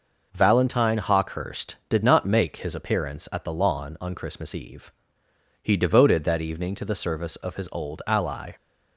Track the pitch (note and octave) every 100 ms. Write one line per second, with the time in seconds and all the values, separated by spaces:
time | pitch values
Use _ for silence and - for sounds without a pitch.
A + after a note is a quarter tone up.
0 | _ _ _ F2+ G2 A#2+ B2+ B2 A2+ A2
1 | G2+ G2 F#2+ - - - - - _ A2
2 | A2 D#3 G2 A2 E2+ - - E2+ - G2+
3 | D2 D#2 - - - D#2+ F#2+ C#2+ C#2+ D#2+
4 | F2+ F2 D#2+ - D#2+ E2+ B1 - - _
5 | _ _ _ _ _ _ - G2 F2 A2+
6 | C#3+ E2+ D#2 E2 D#2+ D#2+ F2+ G2 G2+ G#2+
7 | F2 D#2+ E2+ - - - F2+ - D2 F2+
8 | - G#2+ E2 C2+ E2+ - _ _ _